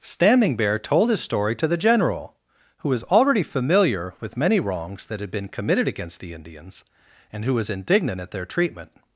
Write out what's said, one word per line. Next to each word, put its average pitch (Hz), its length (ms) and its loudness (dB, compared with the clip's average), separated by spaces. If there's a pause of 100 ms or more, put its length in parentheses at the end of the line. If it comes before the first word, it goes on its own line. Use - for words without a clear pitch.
Standing 208 540 2
Bear 107 240 0
told 165 320 2
his 220 100 0
story 107 340 0
to 160 120 0
the 165 100 0
general, 160 580 0 (420)
who - 120 -4
was 123 140 0
already 240 400 4
familiar 127 760 0
with 110 180 -8
many 185 220 2
wrongs 95 460 -4
that 104 140 -8
had 101 100 -6
been 98 180 -6
committed 160 400 -2
against 92 320 -6
the 85 140 -10
Indians, 80 500 -14 (480)
and 107 140 -6
who 131 80 0
was 113 160 0
indignant 104 500 0
at 90 120 -10
their 92 140 -6
treatment. 117 460 -6 (240)